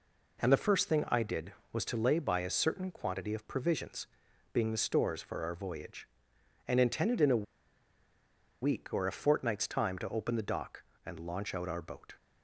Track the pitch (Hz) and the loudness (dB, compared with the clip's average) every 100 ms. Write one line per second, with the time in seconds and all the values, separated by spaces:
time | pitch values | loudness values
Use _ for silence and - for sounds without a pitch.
0 | _ _ _ - 123 135 - 196 - 156 | _ _ _ 0 4 6 6 2 2 0
1 | - 123 110 85 85 - _ 113 - 117 | 2 0 0 -2 -4 -16 _ -4 -2 0
2 | 117 160 127 90 90 - - - 185 - | 2 2 2 0 0 0 0 -2 -8 -4
3 | 101 92 95 107 - 135 143 156 - - | -4 -4 -4 -6 -4 -2 0 -2 -4 -10
4 | - _ _ _ _ 117 113 110 - 156 | -14 _ _ _ _ 0 0 0 0 2
5 | 104 82 - 87 82 87 95 80 78 - | 0 -2 -6 -4 -4 -4 -6 -6 -8 -14
6 | - _ _ _ _ _ - 127 123 - | -18 _ _ _ _ _ 0 4 4 2
7 | 190 233 143 120 101 _ _ _ _ _ | 0 4 4 4 0 _ _ _ _ _
8 | _ _ _ _ _ _ 139 123 - 107 | _ _ _ _ _ _ -2 -2 -2 0
9 | 92 - 147 147 123 104 - - 104 92 | 0 2 2 4 2 -2 -2 0 0 0
10 | 104 110 - 113 104 87 73 - - _ | -2 -2 0 -2 0 -2 -4 -12 -20 _
11 | - 85 85 90 101 92 87 85 82 71 | -10 -8 -4 -4 -2 -4 -2 -4 -6 -12
12 | - - _ _ | -14 -20 _ _